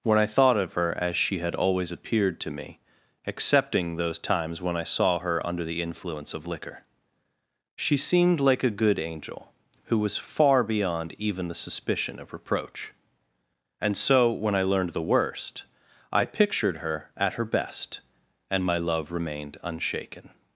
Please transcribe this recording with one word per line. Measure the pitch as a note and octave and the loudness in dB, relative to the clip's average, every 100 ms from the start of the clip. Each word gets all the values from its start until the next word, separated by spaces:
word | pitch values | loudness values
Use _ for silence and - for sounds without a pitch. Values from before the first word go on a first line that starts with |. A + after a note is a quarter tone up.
When | A2+ G#2+ | 4 4
I | |
thought | G#2+ - C3 A2+ | 4 6 6 6
of | F#2 | 0
her | - E2+ E2+ | 0 0 0
as | F2 | -2
she | F2 - F2+ | 0 -2 0
had | E2+ | -2
always | - F#2+ F#2 F2 | 2 2 2 -2
appeared | F2 - A2+ G2 - | -6 -2 2 2 0
to | D#2 | -6
me, | D2 C#2+ - _ _ _ _ - | -6 -8 -14 _ _ _ _ -8
excepting | - - C#3+ - G2+ E2+ E2 | -2 2 2 4 -2 0 -2
those | E2+ E2 | -2 -2
times | - F#2 E2 E2 | 0 0 0 -2
when | F2+ | -2
I | E2+ | -2
saw | E2 - G2 F2 | -2 0 2 2
her | F2 E2 | 0 -2
under | - F2 | -2 -4
the | E2 E2 | -4 -4
influence | E2+ E2+ F2 D2+ D2 | -4 -6 -8 -6 -6
of | E2 E2 | -6 -6
liquor, | E2 - - _ _ _ _ _ _ _ _ _ - | -6 -8 -14 _ _ _ _ _ _ _ _ _ -6
she | - C#3+ | 0 2
seemed | - F3+ F3 E3 | 4 4 4 6
like | C#3 B2+ | 4 4
a | B2+ | 0
good | G2+ G#2+ F2+ | 2 2 4
angel, | D#2+ D#2+ - - - _ _ _ | -2 -6 -10 -12 -14 _ _ _
who | - A2+ | -2 0
was | G#2 - | 2 -2
far | - - D3 C3+ | -8 2 4 4
beyond | A2 G#2+ F#2+ E2+ E2 - | 2 0 0 -2 -4 -4
even | G#2 F#2 F2 | -4 -2 -4
the | |
suspicion | E2+ - - - F#2+ - - | -4 -6 -4 -2 -2 -2 -8
of | C#2+ | -12
reproach; | - - F#2+ C#2+ - - _ _ _ _ _ _ _ _ _ | -12 -2 -2 -2 -12 -16 _ _ _ _ _ _ _ _ _
and | G#2 | -2
so | G2+ - C3+ A#2+ | 0 4 4 4
when | F#2 G#2+ | 2 0
I | G2 | 2
learned | F#2+ G2 F2+ | 2 2 0
the | E2 | -2
worst, | E2 B2 D#2 - - - - _ _ _ _ | 0 2 0 -6 -12 -14 -20 _ _ _ _
I | G#2 | -2
pictured | - - G#3 - G2+ D#2+ | -2 0 0 2 -2 -2
her | D#2+ D#2 - | -4 -6 -8
at | - F#2+ | -4 -2
her | - | -2
best, | A2 G2 C2+ - - - _ _ _ _ _ | -2 -2 -2 -8 -10 -12 _ _ _ _ _
and | F#2+ | -2
my | F#2 F2 | 0 0
love | E2+ E2 D#2 | 0 -2 -2
remained | E2+ E2+ D2+ D2 - | -4 -4 -4 -8 -8
unshaken. | E2+ E2 - D#2 - - - _ _ | -8 -4 -4 -6 -8 -14 -16 _ _